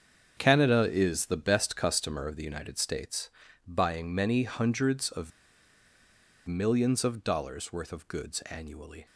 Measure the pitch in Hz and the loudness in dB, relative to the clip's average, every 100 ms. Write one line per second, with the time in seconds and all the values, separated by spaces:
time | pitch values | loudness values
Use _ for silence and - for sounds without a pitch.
0 | _ _ _ _ 135 143 139 120 107 90 | _ _ _ _ 6 6 8 6 4 4
1 | 92 78 - 87 95 104 - - 87 - | 2 2 -2 -2 2 2 2 -2 0 0
2 | - 76 80 78 78 73 - - - - | -2 -4 -6 -6 -8 -8 -8 -8 -6 -6
3 | - - - _ - _ - 87 87 82 | -6 -10 -10 _ -20 _ -6 0 0 0
4 | 85 90 101 123 117 - 120 117 135 135 | -4 -2 2 0 0 0 0 2 0 0
5 | - - 82 _ _ _ _ _ _ _ | -4 -6 -10 _ _ _ _ _ _ _
6 | _ _ _ _ - 87 104 120 120 127 | _ _ _ _ -6 0 2 4 4 2
7 | 127 113 - 82 67 65 - 87 80 82 | 0 -2 -2 -2 -2 -10 -8 -8 -8 -12
8 | - 80 - - - 82 82 76 76 80 | -8 -8 -6 -10 -8 -12 -12 -14 -16 -16
9 | - | -20